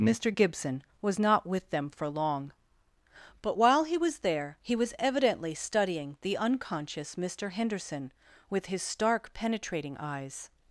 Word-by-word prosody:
Mister 115 - +4
Gibson 160 -10 +2 0.2
was 205 0 0
not 210 0 +6
with 185 +2 -3
them 145 -3 -1
for 150 +1 -5
long, 145 -2 -2 0.9
but - - -2
while 260 +7 +8
he 345 +2 0
was 335 -3 +1
there 155 - -1
he 240 0 0
was 240 0 +1
evidently 245 - +2
studying 160 -7 -1
the 195 +2 -1
unconscious 165 - -2
Mister 180 +3 -4
Henderson 185 - -4 0.4
with 195 -2 -1
his 185 -1 -3
stark 225 0 +1
penetrating 180 - -3
eyes. 140 -2 -8
185 Hz, 145 wpm, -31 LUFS, 150-225 Hz, 0.9 s, while